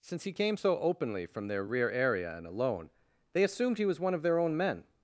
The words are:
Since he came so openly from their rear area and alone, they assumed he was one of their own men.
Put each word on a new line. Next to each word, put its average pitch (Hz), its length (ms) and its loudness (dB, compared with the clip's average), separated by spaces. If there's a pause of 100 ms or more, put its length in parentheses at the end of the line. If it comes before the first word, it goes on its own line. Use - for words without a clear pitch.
Since - 220 -8
he 196 100 -6
came 208 240 0
so 185 240 2
openly 117 460 0
from 101 220 -6
their 101 140 0
rear 117 280 0
area 101 460 0
and 82 120 -12
alone, 95 420 -2 (440)
they 185 100 4
assumed 240 340 0
he 214 80 0
was 165 140 0
one 185 140 0
of 160 80 -4
their 170 180 2
own 165 160 2
men. 160 300 -2 (180)